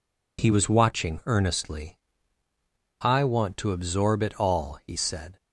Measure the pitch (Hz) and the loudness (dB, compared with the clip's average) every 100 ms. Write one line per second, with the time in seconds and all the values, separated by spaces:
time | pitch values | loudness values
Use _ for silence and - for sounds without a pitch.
0 | _ _ _ - 117 104 98 110 113 - | _ _ _ 0 2 4 4 4 4 0
1 | 85 80 - 107 92 - - 76 76 _ | -6 -6 -2 2 2 -2 -8 -12 -12 _
2 | _ _ _ _ _ _ _ _ _ _ | _ _ _ _ _ _ _ _ _ _
3 | 120 135 139 117 101 - 107 90 87 95 | 2 2 2 0 -2 -2 -4 -2 -2 2
4 | 104 107 104 - 98 87 73 73 - 85 | 2 2 -2 0 0 0 -2 -14 -10 -6
5 | - 90 82 - _ | -6 -8 -14 -20 _